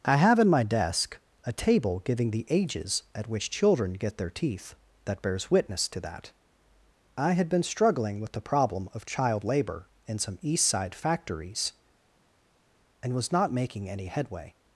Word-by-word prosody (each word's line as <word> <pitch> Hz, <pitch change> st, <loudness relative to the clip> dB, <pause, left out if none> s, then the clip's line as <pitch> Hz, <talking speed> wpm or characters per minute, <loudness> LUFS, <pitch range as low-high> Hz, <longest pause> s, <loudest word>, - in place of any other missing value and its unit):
I 140 Hz, -, +5 dB
have 220 Hz, +11 st, +7 dB
in 225 Hz, -, +8 dB
my 155 Hz, -9 st, +6 dB
desk 110 Hz, 0 st, 0 dB, 0.2 s
a 120 Hz, -, -5 dB
table 210 Hz, -, +2 dB
giving 120 Hz, +3 st, -1 dB
the 110 Hz, +2 st, -4 dB
ages 155 Hz, -, 0 dB
at 110 Hz, +1 st, -8 dB
which 110 Hz, -1 st, -3 dB
children 195 Hz, -, +3 dB
get 105 Hz, +2 st, -5 dB
their 95 Hz, -4 st, -5 dB
teeth 125 Hz, -, -5 dB, 0.3 s
that 100 Hz, -1 st, -5 dB
bears 95 Hz, -, -3 dB
witness 145 Hz, -, +3 dB
to -, -, -8 dB
that. -, -, -12 dB, 0.8 s
I 165 Hz, +7 st, +2 dB
had 180 Hz, -2 st, +1 dB
been 180 Hz, 0 st, +3 dB
struggling 125 Hz, -, +1 dB
with 110 Hz, +1 st, -8 dB
the 115 Hz, -, -7 dB
problem 105 Hz, -8 st, 0 dB
of 115 Hz, -, -11 dB
child 115 Hz, -6 st, -1 dB
labor 100 Hz, -, -2 dB, 0.2 s
in 110 Hz, -2 st, -5 dB
some 100 Hz, -3 st, -3 dB
East 165 Hz, +3 st, +3 dB
Side 95 Hz, +1 st, +1 dB
factories, 100 Hz, -, -3 dB, 1.3 s
and 125 Hz, 0 st, -4 dB
was 125 Hz, -2 st, -2 dB
not 175 Hz, -7 st, +2 dB
making 120 Hz, -6 st, -4 dB
any 95 Hz, -1 st, -8 dB
headway. 90 Hz, -, -7 dB
115 Hz, 170 wpm, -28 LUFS, 100-160 Hz, 1.3 s, in